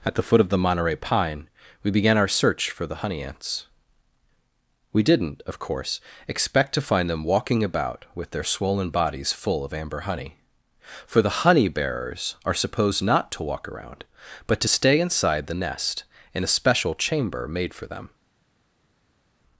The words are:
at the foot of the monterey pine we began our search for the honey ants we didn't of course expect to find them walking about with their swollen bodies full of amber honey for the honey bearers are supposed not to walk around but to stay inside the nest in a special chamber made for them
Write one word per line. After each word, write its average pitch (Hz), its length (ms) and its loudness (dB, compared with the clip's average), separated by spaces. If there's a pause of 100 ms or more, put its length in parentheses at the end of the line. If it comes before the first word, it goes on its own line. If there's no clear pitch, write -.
at - 120 -4
the - 80 0
foot 113 180 6
of 95 80 2
the 98 80 2
monterey 87 380 2
pine 78 520 -2 (360)
we 104 80 0
began 107 260 4
our 101 100 4
search - 440 0
for - 160 -6
the 80 100 -8
honey 85 260 -4
ants - 440 -10 (1300)
we 107 100 4
didn't 107 420 2
of - 140 -10
course - 420 -6 (260)
expect - 460 2
to 143 80 0
find 90 280 2
them 80 140 -2
walking 107 400 2
about 73 500 -4
with 85 180 -8
their 76 120 -4
swollen 98 460 0
bodies 76 420 0
full 80 320 -2
of 71 100 -8
amber 78 280 -6
honey 76 360 -8 (680)
for - 160 4
the 98 220 0
honey 160 240 6
bearers 64 680 -4 (100)
are 90 80 0
supposed - 480 0
not 113 320 0
to - 100 -8
walk 71 260 -6
around - 360 -14 (420)
but - 140 2
to - 80 2
stay 139 320 4
inside 82 480 0
the 82 80 -6
nest - 500 -4 (280)
in 92 120 -2
a - 100 2
special 107 400 2
chamber 92 520 -2
made 87 280 -4
for - 120 -12
them 95 220 -12 (1500)